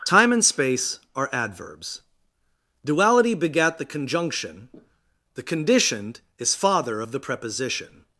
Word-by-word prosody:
Time 245 - +7
and 230 -2 +1
Space 130 -7 +2
are - - -3
Adverbs. - - -7 0.8
Duality 225 - +4
begat 165 -3 +1
the 145 - -8
Conjunction. 145 - -5 0.7
The - - -10
Conditioned 155 - 0 0.2
is 120 - +2
Father 180 - 0
of 115 +1 -9
the 135 - -5
Preposition. 120 0 -6
150 Hz, 115 wpm, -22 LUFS, 125-195 Hz, 0.8 s, Time